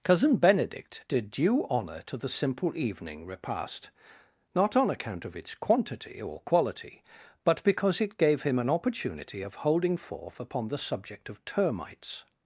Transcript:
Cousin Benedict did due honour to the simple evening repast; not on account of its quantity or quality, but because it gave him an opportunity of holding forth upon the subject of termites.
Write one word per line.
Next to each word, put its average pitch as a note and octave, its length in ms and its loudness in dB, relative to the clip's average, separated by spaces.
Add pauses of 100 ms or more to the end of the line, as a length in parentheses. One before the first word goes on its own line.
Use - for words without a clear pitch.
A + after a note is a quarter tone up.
Cousin F#3+ 340 6
Benedict - 680 2
did A2 220 0
due G#3 380 2
honour E2 400 -4
to C3 100 -6
the B2 100 -6
simple C3+ 480 -2
evening E2+ 520 -6
repast; - 640 -8 (640)
not F#3+ 200 2
on B3+ 140 4
account G#2 360 -6
of E2 100 -8
its - 180 -12
quantity - 680 -2
or E2 200 -8
quality, - 640 0 (400)
but D#3+ 200 2
because G3 380 2
it G#3 160 -2
gave D3+ 240 4
him C3 160 2
an A#2+ 100 2
opportunity B2 760 -2
of G2+ 120 -8
holding F3 420 2
forth - 420 -10
upon A#2+ 300 -4
the C#3 100 -4
subject - 500 -8
of - 160 -16
termites. - 800 -4 (200)